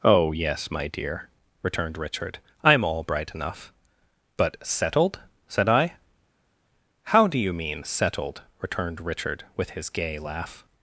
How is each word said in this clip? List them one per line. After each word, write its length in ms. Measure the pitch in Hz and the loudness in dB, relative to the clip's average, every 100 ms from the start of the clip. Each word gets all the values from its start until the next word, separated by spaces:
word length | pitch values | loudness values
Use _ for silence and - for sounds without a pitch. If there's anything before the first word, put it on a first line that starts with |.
"Oh, 280 | - 98 80 | 8 6 6
yes, 400 | 78 80 71 - | 0 -2 -2 -6
my 160 | 80 73 | -6 -6
dear!" 420 | - 73 85 - _ _ _ | -6 -6 -8 -10 _ _ _
returned 360 | 95 - 82 80 | -4 -2 -4 -4
Richard. 420 | 76 - - - _ _ | -6 -6 -8 -10 _ _
"I'm 200 | 151 143 | 4 6
all 200 | 92 80 | 4 -2
bright 320 | 80 73 78 | -2 -4 -4
enough." 360 | - 76 - - _ _ _ _ _ _ - | -6 -6 -8 -16 _ _ _ _ _ _ 0
"But 200 | 85 - | 0 0
settled?" 540 | - - 82 143 185 - - _ _ | -8 -4 0 2 2 0 -20 _ _
said 220 | - 104 | 0 4
I. 240 | 120 170 - _ _ _ _ _ _ _ _ _ _ | 4 4 -4 _ _ _ _ _ _ _ _ _ _
"How 220 | - 220 214 | 4 4 6
do 100 | 143 | 2
you 140 | 95 | 0
mean, 300 | 85 78 73 | -2 -4 -6
settled?" 580 | - - 90 - 71 - - _ | -8 0 0 0 -6 -8 -20 _
returned 380 | - - 87 82 | -6 -2 -4 -4
Richard 460 | 85 80 - 71 - | -6 -4 -4 -6 -8
with 160 | - 117 | -6 -4
his 180 | - 76 | -4 -6
gay 300 | - 82 76 | -4 -4 -4
laugh. 460 | 76 78 80 - _ _ | -6 -6 -8 -12 _ _